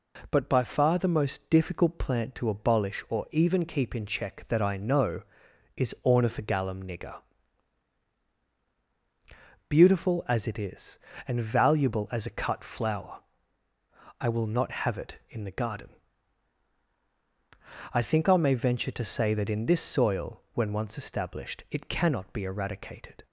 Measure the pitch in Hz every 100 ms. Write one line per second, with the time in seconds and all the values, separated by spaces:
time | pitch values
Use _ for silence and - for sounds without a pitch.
0 | _ - - 120 - 127 120 - 147 175
1 | 180 165 143 - _ 160 - - 165 -
2 | - 123 113 - 117 104 123 113 98 -
3 | - 113 - 151 170 180 165 147 123 117
4 | 104 - 101 - - 113 101 98 107 143
5 | 104 87 - _ - _ _ - 127 -
6 | 131 123 120 - 107 98 95 95 92 87
7 | - - _ _ _ _ _ _ _ _
8 | _ _ _ _ _ _ _ _ _ _
9 | _ _ _ - - _ _ 147 180 190
10 | - 175 - 117 113 107 101 - - -
11 | - - - 120 110 117 127 156 135 107
12 | 104 117 110 - - - - - 113 104
13 | 82 - _ _ _ _ _ _ _ _
14 | - - 123 117 110 113 123 - 127 104
15 | - - _ 120 101 - 117 104 - -
16 | _ _ _ _ _ _ _ _ _ _
17 | _ _ _ _ _ - - - - 123
18 | 113 160 160 185 151 127 127 120 - -
19 | 110 - 110 107 104 107 117 170 - -
20 | 117 95 80 - _ - 104 104 107 -
21 | - 113 90 - - - - 147 - -
22 | 170 120 90 110 95 98 98 98 - 90
23 | - - -